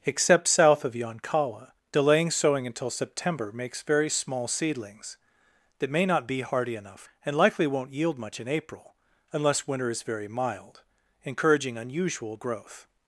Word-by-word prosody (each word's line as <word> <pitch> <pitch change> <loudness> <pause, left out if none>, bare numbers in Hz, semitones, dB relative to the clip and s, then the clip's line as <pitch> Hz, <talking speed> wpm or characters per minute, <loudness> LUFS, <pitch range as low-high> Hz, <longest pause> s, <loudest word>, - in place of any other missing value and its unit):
Except 170 +5 +5
south 150 -3 +7
of 130 - -3
Yoncalla, 120 +2 -4 0.2
delaying 150 +3 +4
sowing 145 -4 +3
until 125 +1 -6
September 120 - -4
makes 125 +2 -8
very 150 0 +2
small 125 -4 -2
seedlings 120 -10 -4 0.6
that - - -2
may 165 +6 +2
not 165 -9 +1
be 130 0 -3
hardy 125 -1 -2
enough 100 -3 -16 0.2
and 145 0 -3
likely 180 0 +4
won't 135 -1 -4
yield 160 +1 -1
much 110 -3 -10
in 115 - -11
April 155 +2 -6 0.4
unless 145 -1 +1
winter 130 -3 -3
is 115 0 -4
very 110 -3 -6
mild, 115 -3 -6 0.4
encouraging 140 -3 +2
unusual 125 -3 -5
growth. 115 -4 -9
135 Hz, 150 wpm, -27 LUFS, 120-155 Hz, 0.6 s, south